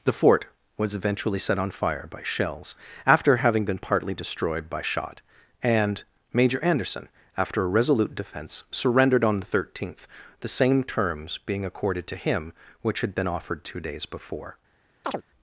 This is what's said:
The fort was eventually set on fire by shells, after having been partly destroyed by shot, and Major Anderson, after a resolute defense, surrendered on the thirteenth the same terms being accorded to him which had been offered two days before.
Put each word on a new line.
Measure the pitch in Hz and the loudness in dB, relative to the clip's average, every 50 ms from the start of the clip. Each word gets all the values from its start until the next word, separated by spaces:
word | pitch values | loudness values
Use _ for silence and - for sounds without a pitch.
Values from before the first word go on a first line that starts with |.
| _ | _
The | 131 120 | -2 0
fort | - - 139 98 - - - _ _ _ _ _ - | 6 6 6 6 6 2 -8 _ _ _ _ _ -4
was | 107 104 104 | -2 -2 -2
eventually | 98 92 104 101 - - 113 98 | -2 -2 -2 -2 0 -2 -2 -2
set | 95 - - 101 95 | 0 0 0 0 0
on | 95 98 | -2 -4
fire | - - 104 85 78 69 - 82 | -4 -2 -2 -2 -2 -4 -8 -12
by | - - - | -14 -10 -8
shells, | - - - 104 82 71 76 - - - - - - - - - | -6 -2 -2 -2 -4 -4 -6 -8 -8 -10 -10 -16 -20 -20 -2 4
after | 135 143 156 - 147 127 | 4 4 6 6 4 4
having | 117 127 120 110 110 104 | 6 4 2 2 2 0
been | 101 95 | 0 -2
partly | 95 - - 107 90 85 95 95 | -4 -2 0 0 0 0 -2 -6
destroyed | - 85 - - - 95 82 80 82 80 | -6 -6 -10 -6 -2 -2 -2 -2 -4 -6
by | 80 80 76 | -6 -8 -6
shot, | 76 - - - - - - - _ _ _ - _ _ _ _ | -4 -4 -4 -4 -4 -6 -12 -18 _ _ _ -20 _ _ _ _
and | - 120 117 110 107 101 101 - - _ _ _ _ _ - | 2 2 4 4 4 2 0 -4 -8 _ _ _ _ _ 2
Major | 120 127 123 127 127 151 | 4 4 4 2 2 0
Anderson, | 175 165 127 92 - - - - - _ _ _ _ _ | 0 2 0 0 -4 -6 -10 -12 -14 _ _ _ _ _
after | - 95 - - 110 | -2 -2 0 0 0
a | 95 | 0
resolute | 90 92 110 123 147 143 110 107 - - | 4 4 4 4 4 4 4 2 0 -2
defense, | - 98 - - 76 78 - - - - _ | -8 -10 -8 -10 -12 -8 -6 -6 -6 -6 _
surrendered | - - - 127 117 127 131 135 127 123 113 | -4 0 0 4 4 4 6 6 4 4 4
on | 107 104 98 | 2 2 0
the | 95 | -2
thirteenth | - - 98 90 - _ - 104 90 - - - _ - - - - _ _ | -2 -2 -2 -2 -4 _ -10 -10 -10 -10 -14 -20 _ -20 -20 -20 -20 _ _
the | - | -4
same | 120 - - 135 127 135 135 127 | -2 2 4 4 4 4 2 2
terms | - - - 104 90 80 76 78 - - - _ | 0 -2 0 0 0 -2 -4 -8 -10 -10 -8 _
being | - 98 101 98 | -4 -4 -4 -4
accorded | 92 _ - - 98 92 110 107 | -6 _ -2 -2 -2 -2 -2 -4
to | - - | -8 -12
him | 92 - 165 123 90 78 82 - _ - - - _ | -6 -2 -2 -2 -2 -4 -8 -14 _ -20 -20 -20 _
which | - 113 104 - | -4 -4 -2 -2
had | - 104 92 | -4 -4 -2
been | - 95 | -2 -2
offered | 92 87 85 - - 85 76 _ | -2 -2 -4 -6 -8 -10 -8 _
two | - - 90 | -10 -10 -8
days | 80 80 71 76 - | -8 -8 -8 -8 -10
before. | _ - - - - - 76 - - - _ _ _ _ _ _ _ _ _ - 277 254 143 - _ _ _ | _ -10 -14 -10 -10 -10 -10 -10 -14 -16 _ _ _ _ _ _ _ _ _ -8 -6 -6 -6 -8 _ _ _